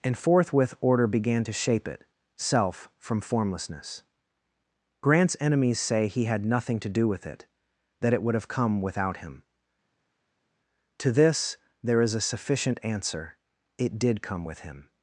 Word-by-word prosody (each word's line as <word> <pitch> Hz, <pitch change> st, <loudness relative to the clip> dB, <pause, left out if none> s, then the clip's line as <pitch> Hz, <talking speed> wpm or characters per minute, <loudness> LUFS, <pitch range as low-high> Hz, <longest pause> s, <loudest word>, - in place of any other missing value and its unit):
And 125 Hz, -2 st, -1 dB
forthwith 165 Hz, -7 st, +3 dB
order 125 Hz, -2 st, +4 dB
began 115 Hz, +1 st, 0 dB
to 110 Hz, -, -7 dB
shape 110 Hz, +1 st, 0 dB
it -, -, -11 dB, 0.3 s
self -, -, 0 dB
from 110 Hz, -2 st, -4 dB
formlessness. 100 Hz, -4 st, -5 dB, 1.0 s
Grant's 160 Hz, +5 st, +5 dB
enemies 140 Hz, -5 st, +2 dB
say 110 Hz, -2 st, +1 dB
he 115 Hz, +5 st, -2 dB
had 110 Hz, -2 st, -2 dB
nothing 120 Hz, 0 st, -1 dB
to 105 Hz, -, -6 dB
do 115 Hz, +3 st, +1 dB
with 95 Hz, -4 st, -4 dB
it, -, -, -13 dB, 0.5 s
that 120 Hz, 0 st, +2 dB
it 120 Hz, -, +2 dB
would 115 Hz, 0 st, 0 dB
have 110 Hz, -, -3 dB
come 110 Hz, -6 st, 0 dB
without 95 Hz, -1 st, -3 dB
him. 65 Hz, -1 st, -16 dB, 1.6 s
To 130 Hz, -, +1 dB
this 155 Hz, +2 st, +4 dB, 0.3 s
there 115 Hz, 0 st, +3 dB
is 115 Hz, -1 st, +2 dB
a 110 Hz, -, -2 dB
sufficient 130 Hz, +3 st, -1 dB
answer: 95 Hz, -7 st, -5 dB, 0.4 s
it 120 Hz, -3 st, -2 dB
did 115 Hz, -2 st, +1 dB
come 90 Hz, -4 st, -7 dB
with 80 Hz, -1 st, -11 dB
him. 70 Hz, -3 st, -17 dB
115 Hz, 155 wpm, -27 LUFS, 105-125 Hz, 1.6 s, Grant's